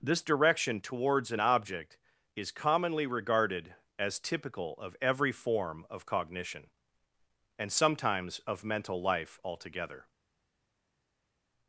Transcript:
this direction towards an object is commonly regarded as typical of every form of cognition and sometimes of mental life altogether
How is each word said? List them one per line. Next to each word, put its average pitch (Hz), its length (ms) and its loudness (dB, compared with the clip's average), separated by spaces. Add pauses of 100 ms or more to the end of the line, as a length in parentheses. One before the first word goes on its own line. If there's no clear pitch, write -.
this 160 200 2
direction 147 580 4
towards 127 500 0
an 110 100 0
object 104 580 0 (360)
is 101 180 -6
commonly 160 540 2
regarded 107 680 0 (240)
as 101 200 -2
typical 110 600 -6
of 92 240 -10
every 131 320 2
form 90 560 -2
of 95 160 -10
cognition 87 640 -4 (880)
and 104 120 -4
sometimes 104 800 2
of 104 160 -4
mental 104 380 -2
life 90 420 0
altogether 85 640 -8 (1600)